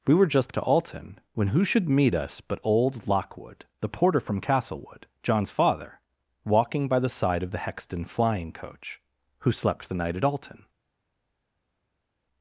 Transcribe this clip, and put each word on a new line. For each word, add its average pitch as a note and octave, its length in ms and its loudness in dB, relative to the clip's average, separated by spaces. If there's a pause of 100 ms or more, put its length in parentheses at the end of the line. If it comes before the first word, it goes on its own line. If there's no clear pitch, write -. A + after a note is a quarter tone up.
We C#3 80 6
were F#3+ 100 6
just C#3 300 0
to - 80 -2
Alton, G2+ 600 -2 (120)
when G2+ 160 2
who D#3 160 2
should F3+ 240 0
meet C3+ 260 4
us C#2+ 280 -4
but - 200 -6
old A#2+ 440 0
Lockwood, - 580 -4 (160)
the G#2+ 80 -2
porter E3+ 320 2
from G2+ 180 -4
Castlewood, - 680 -4 (160)
John's G#2+ 260 0
father, G2 520 -2 (440)
walking A#2+ 420 2
by B2+ 120 2
the B2 100 0
side F2+ 340 0
of F2+ 80 -6
the F2+ 140 -6
Hexton - 400 -8
flying G2 480 -2
coach, - 480 -16 (380)
who B2+ 120 2
slept - 380 -2
the F#2+ 60 -4
night F2 220 -2
at F#2 80 -2
Alton. - 400 -6 (1800)